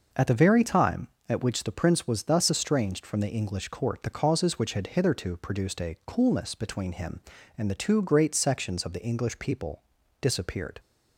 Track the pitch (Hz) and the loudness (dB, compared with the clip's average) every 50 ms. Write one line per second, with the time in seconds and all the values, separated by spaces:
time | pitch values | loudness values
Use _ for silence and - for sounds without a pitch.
0 | _ _ _ - 131 - 123 113 156 190 226 233 233 - - 185 135 92 87 90 | _ _ _ 0 2 2 6 6 6 8 8 6 4 4 4 4 4 4 2 -2
1 | - - _ _ _ - 117 98 - 123 113 - - 113 - - - 170 175 - | -10 -12 _ _ _ -2 -2 0 0 0 0 0 -6 -6 -2 2 4 4 4 2
2 | - - 117 104 - - 151 175 - - 160 - - - 151 135 110 95 90 - | 0 -2 -4 -2 0 2 2 2 4 2 0 0 0 0 0 0 0 -2 -4 -8
3 | - - - 107 101 101 113 113 107 98 101 92 - - - - 143 113 - - | -8 -4 -2 -2 -2 -2 -2 -4 -4 -2 -4 -6 -6 -8 -6 -4 -2 -2 -2 -4
4 | - - - - - 151 165 156 185 175 - - 113 - - 104 92 - - 185 | -6 -8 -4 0 2 2 2 2 0 -2 0 -2 -4 -2 -2 -4 -6 -2 -2 2
5 | 180 185 135 - - 92 87 - - - 95 101 95 87 - - 87 82 78 _ | 2 2 0 0 -4 -6 -6 -6 -6 -6 -4 -2 -2 -4 -4 -4 -6 -6 -6 _
6 | _ - - - 254 254 185 104 - - - _ 113 - - - - 92 87 - | _ -6 0 2 2 2 2 0 -2 -6 -8 _ -8 -6 -4 -6 -6 -4 -6 -6
7 | 87 - - - _ - - - - - _ - 110 101 95 - - - 214 220 | -8 -8 -8 -12 _ -20 -20 -20 -20 -18 _ -4 -2 -2 -2 -2 0 2 2 2
8 | 190 175 151 147 156 151 - - - 143 127 - - - 90 87 - - 85 90 | 2 4 4 4 4 4 0 0 0 0 0 0 -2 -6 -4 -4 -4 -6 -6 -6
9 | - 117 117 117 123 113 - _ - - 127 - - 76 - _ _ _ _ _ | -4 -4 -2 0 -2 -2 -4 _ -4 -4 -4 -4 -4 -8 -8 _ _ _ _ _
10 | _ _ _ _ - 131 - - 92 - - 101 85 - - - _ _ _ _ | _ _ _ _ 0 0 0 0 -6 -4 -4 -6 -6 -6 -10 -14 _ _ _ _
11 | _ _ _ | _ _ _